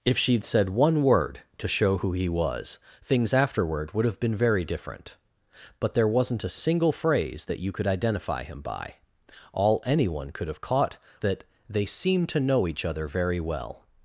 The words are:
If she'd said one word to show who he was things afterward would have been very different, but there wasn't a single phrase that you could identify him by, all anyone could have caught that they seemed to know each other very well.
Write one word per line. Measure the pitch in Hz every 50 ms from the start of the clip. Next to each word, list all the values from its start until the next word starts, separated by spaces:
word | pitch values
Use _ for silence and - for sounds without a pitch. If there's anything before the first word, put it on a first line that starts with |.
| _
If | 127 123
she'd | - - - 123 110 -
said | - - 110 98 92
one | 92 113 139 165 165 151 143
word | 135 120 90 71 - - - - _ _ -
to | -
show | 92 - - 110 98 95
who | 92 - 95
he | 87 92 92
was | 87 82 85 82 73 60 58 - - - - _ - - _ -
things | - 139 123 120 104 131
afterward | 131 139 135 - - 90 80 78 76 78 78 -
would | 107 113
have | 120 98 _
been | - 113 110
very | 98 120 117 107 95 85
different, | - 87 78 - - 52 - - - - _ _ _ _ _ _ _ _ - - - _ _
but | - 110 -
there | 120 110
wasn't | 107 110 127 127 - 123 107 -
a | 92
single | - - - 160 165 170 165 165
phrase | 143 - - 160 151 120 82 65 65 76 -
that | - 87 -
you | 87 98
could | - - 95
identify | 98 95 90 101 113 107 92 - - 78 62 62
him | - 80 71
by, | 71 60 52 50 50 50 - _ _ _ _ _ _ - - - - - -
all | - 98 107 110 - -
anyone | 123 143 170 127 90 80 73 71 69
could | - - 95
have | 78 76 -
caught | - - 127 135 135 - - - _ - - _
that | - 101 95 - - _ _ _ _
they | - 101 107 101
seemed | - - - - 185 190 180 175 -
to | - 151
know | 131 135 135 127 95
each | 87 78 - -
other | 85 80 78 78
very | 76 - 92 87 90 90 87
well. | 82 82 78 71 58 55 - - _ _ _ _